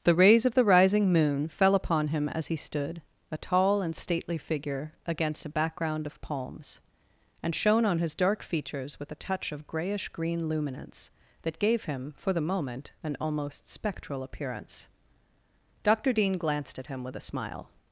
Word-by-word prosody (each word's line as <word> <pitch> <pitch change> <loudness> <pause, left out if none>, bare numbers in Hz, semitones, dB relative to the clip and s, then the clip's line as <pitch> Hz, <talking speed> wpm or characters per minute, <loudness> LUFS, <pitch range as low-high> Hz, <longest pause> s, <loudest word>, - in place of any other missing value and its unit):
The 170 - +6
rays 215 +7 +9
of 245 - -1
the 255 - +7
rising 190 -1 +7
moon 150 -3 +3
fell 190 +4 +4
upon 160 -5 +1
him 150 -1 0
as 160 +1 -2
he 165 - -1
stood, 155 +2 -4 0.3
a 155 - -3
tall 190 +4 +3
and 165 -2 -3
stately 170 -1 -1
figure, 150 -1 -4
against 155 -2 -1
a 150 +1 -9
background 155 -1 -1
of 145 - -12
palms, 135 -4 -6 0.6
and 165 - -1
shone 215 +8 +4
on 180 -6 +2
his 165 -3 -1
dark 195 +3 +2
features 145 -4 -4
with 145 +1 -9
a 150 - -10
touch 190 -3 -2
of 150 0 -9
grayish 185 +5 -3
green 165 0 -2
luminance 150 -4 -4 0.3
that 165 0 -4
gave 220 +2 +2
him 145 -2 -5
for 190 - -1
the 170 - 0
moment 150 -6 -3
an 150 -2 -3
almost 150 -2 -3
spectral 150 -10 -4
appearance. 130 - -7 1.0
Doctor 220 +5 +4
Dean 195 -4 +2
glanced 150 -5 -2
at 130 - -8
him 130 -2 -7
with 130 - -8
a - - -1
smile. - - -4
160 Hz, 180 wpm, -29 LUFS, 150-190 Hz, 1.0 s, rays